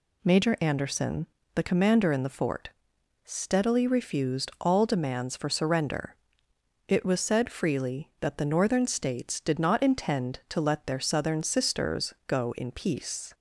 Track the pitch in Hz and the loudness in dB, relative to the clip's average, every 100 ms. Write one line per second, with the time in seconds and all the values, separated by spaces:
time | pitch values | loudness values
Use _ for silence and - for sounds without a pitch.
0 | _ _ 185 190 226 - 160 143 139 - | _ _ 4 4 4 0 0 0 -2 -2
1 | 127 151 170 _ _ - - 180 202 226 | -4 -4 -8 _ _ -4 0 2 4 4
2 | 185 135 135 - 123 - - _ _ _ | 4 0 -2 -2 -4 -4 -10 _ _ _
3 | _ _ - - - 190 220 240 247 254 | _ _ -14 -10 0 2 2 2 2 0
4 | - 147 131 131 - - 175 185 220 190 | 0 -2 -2 -2 -6 -4 0 2 2 2
5 | 139 123 127 - 143 - 156 165 147 - | 0 -2 -6 -6 -6 -2 2 2 0 -4
6 | - - _ _ _ _ _ _ - 190 | -8 -18 _ _ _ _ _ _ 0 0
7 | 185 180 - 220 247 - 170 139 127 131 | 2 -2 2 0 0 -2 0 0 -2 -6
8 | - _ 143 - 147 156 214 254 247 - | -10 _ -6 -2 0 4 4 2 0 -2
9 | 143 123 - - - 147 165 220 269 262 | -4 -4 -8 -4 -2 2 2 4 2 2
10 | - 139 123 - _ - 151 151 - 131 | 0 -2 -2 -8 _ -2 0 -2 -4 -4
11 | - 156 156 156 151 - - - 170 - | 0 0 0 -2 0 0 0 -2 -2 -4
12 | - - - 135 120 - 123 - 202 127 | -6 -10 -4 -2 -2 -6 -8 -4 -4 -4
13 | - - - - | -6 -10 -12 -18